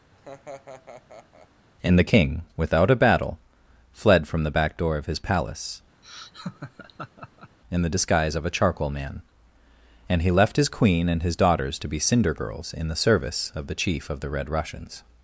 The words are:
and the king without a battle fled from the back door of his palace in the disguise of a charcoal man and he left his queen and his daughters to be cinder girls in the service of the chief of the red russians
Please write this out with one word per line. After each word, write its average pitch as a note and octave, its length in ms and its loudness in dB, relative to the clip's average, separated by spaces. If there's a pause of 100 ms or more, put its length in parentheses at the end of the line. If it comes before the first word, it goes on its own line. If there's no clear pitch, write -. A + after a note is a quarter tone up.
(1800)
and F2+ 160 4
the F2+ 60 4
king D#2 400 2 (140)
without E2 340 2
a C3 60 4
battle A2 420 2 (540)
fled F2 340 4
from D#2+ 160 -2
the D2+ 80 0
back D#2 260 0
door D#2+ 200 0
of D2 100 -6
his D#2 120 -4
palace - 640 -4 (1900)
in F2 120 0
the E2+ 60 0
disguise D#2+ 460 0
of D#2+ 100 -4
a E2+ 60 -2
charcoal E2 400 0
man C#2+ 300 -8 (880)
and F2 140 2
he F2+ 80 4
left F#2 260 4
his D3 120 2
queen E2+ 400 2
and E2+ 160 0
his E2+ 120 -2
daughters D2 440 2
to D#2+ 80 -8
be D#2 100 -6
cinder G2 360 2
girls - 400 -10
in D#2+ 140 -4
the D#2+ 80 -4
service F2 600 0
of D2 100 -6
the E2 80 -6
chief - 340 -4
of C#2+ 120 -6
the C#2+ 100 -6
red C#2 180 -4
russians - 540 -8 (220)